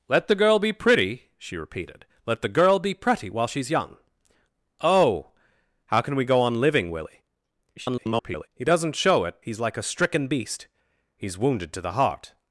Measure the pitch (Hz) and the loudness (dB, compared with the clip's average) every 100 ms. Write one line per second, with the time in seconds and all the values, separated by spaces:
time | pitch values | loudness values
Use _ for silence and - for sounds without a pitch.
0 | _ 143 - 202 214 214 220 208 233 214 | _ 0 2 2 4 4 2 0 2 4
1 | 95 123 _ _ - 87 76 - 80 - | 2 -4 _ _ -12 -12 -10 -10 -12 -16
2 | - _ - 113 110 98 185 196 196 185 | -20 _ -6 -4 -2 2 4 4 0 -2
3 | 240 240 95 107 120 139 127 151 90 - | -2 -2 -4 -4 -4 -4 -2 -4 -4 -14
4 | _ _ _ _ _ _ _ _ 160 190 | _ _ _ _ _ _ _ _ 2 4
5 | 147 85 - _ _ _ _ _ _ 110 | 4 2 -8 _ _ _ _ _ _ 0
6 | 131 135 123 127 120 117 143 147 87 80 | 2 -2 2 4 4 2 2 2 -2 -8
7 | 78 _ _ _ _ _ _ - - 127 | -10 _ _ _ _ _ _ -12 -6 -6
8 | 113 117 - 78 - _ 131 170 165 - | -4 -4 -4 -12 -12 _ 0 0 -2 -2
9 | 190 156 85 - - 107 113 117 - - | 0 0 0 -8 -12 -6 -6 -6 -10 -4
10 | 175 160 135 143 107 - - _ _ _ | -2 -2 -2 -4 -6 -12 -14 _ _ _
11 | _ _ 101 87 135 117 87 92 87 104 | _ _ -12 -2 -2 -2 -6 -8 -6 -2
12 | 120 71 - _ _ | -2 -2 -16 _ _